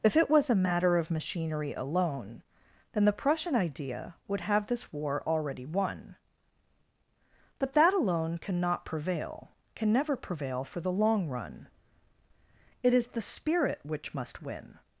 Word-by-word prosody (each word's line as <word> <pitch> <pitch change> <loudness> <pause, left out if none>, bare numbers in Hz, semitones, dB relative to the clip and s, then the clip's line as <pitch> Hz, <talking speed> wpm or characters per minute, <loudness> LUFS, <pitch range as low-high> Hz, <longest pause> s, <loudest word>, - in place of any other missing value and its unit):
If 220 +7 +5
it 325 - +6
was 300 -2 +6
a 240 - +5
matter 180 -2 +3
of 170 0 -1
machinery 155 -2 -2
alone, 140 - -2 0.5
then 210 -1 +3
the 210 - +6
Prussian 305 - +1
idea 150 - -3
would 200 0 -2
have 210 0 +1
this 245 -1 -3
war 145 -1 -3
already 150 -5 -2
won. 185 +6 -3 1.4
But 270 -1 -1
that 320 +5 +7
alone 170 - +1
cannot 175 -1 -1
prevail, 160 +3 -4 0.2
can 215 -1 +2
never 285 +4 +2
prevail 140 - -4
for 155 - -7
the 185 +2 -1
long 210 -1 +2
run. 125 -6 -7 1.1
It 250 0 +5
is 245 -1 +4
the 235 -1 -4
spirit 320 +10 +1
which 155 +1 -6
must 125 -3 -6
win. - - -10
180 Hz, 150 wpm, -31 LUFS, 155-230 Hz, 1.4 s, that